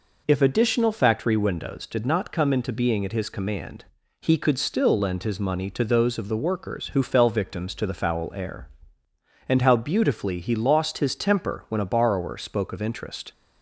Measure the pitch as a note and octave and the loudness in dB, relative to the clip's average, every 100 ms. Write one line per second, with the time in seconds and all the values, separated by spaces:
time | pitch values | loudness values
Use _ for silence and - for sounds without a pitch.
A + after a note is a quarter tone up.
0 | _ _ - C#3 C3+ E3+ A#3 - A3+ G#3 | _ _ 0 4 4 4 2 2 0 4
1 | B2 A2 A#2+ A2 G#2 E2+ - - - A2 | 2 2 2 2 2 0 -6 -10 -8 -4
2 | A#2+ E3+ - - C#3+ C3 B2 A2+ B2 G#2+ | -2 -2 -2 -2 0 0 -2 -2 0 0
3 | G2 G#2+ G#2 - G2 G2+ - - - _ | -2 -4 -4 -4 -4 -4 -8 -14 -20 _
4 | _ _ - D#3+ - C3 - B3+ C4+ A2+ | _ _ 0 2 2 0 -2 0 2 2
5 | G2 F#2 A2 G2 G2 F2+ F#2+ - A2+ A#2+ | 2 0 -4 -2 -2 -2 -4 -4 2 2
6 | A#2+ A#2 G2+ A2 D3+ F#3 - - F#2+ C#3+ | 2 -2 -4 -2 -2 -4 -8 -8 -2 -2
7 | C3 B2+ A#2+ A2 F#2+ F2+ F2+ - G2 F2+ | 2 4 4 2 -2 -6 -8 -4 -4 -2
8 | F2 E2 E2 G2 F2+ - - - - _ | -2 -2 -4 -6 -8 -10 -16 -20 -20 _
9 | _ _ _ _ - C3 C3 A#2+ B2 G3 | _ _ _ _ 0 4 6 4 2 2
10 | F3 - G2+ F2+ F2+ A2+ A#2+ D3+ D#3 - | 2 0 -4 -4 -2 0 2 2 0 -2
11 | C3+ - - G3+ - - - G#2+ G2 A#2 | -2 0 0 0 0 -8 -4 -2 0 2
12 | A#2+ G2 E2+ - - G#2+ F#2+ F#2 G#2+ A2+ | 4 2 -2 -8 -4 -4 -4 -4 -4 -4
13 | - - - _ _ _ | -10 -12 -16 _ _ _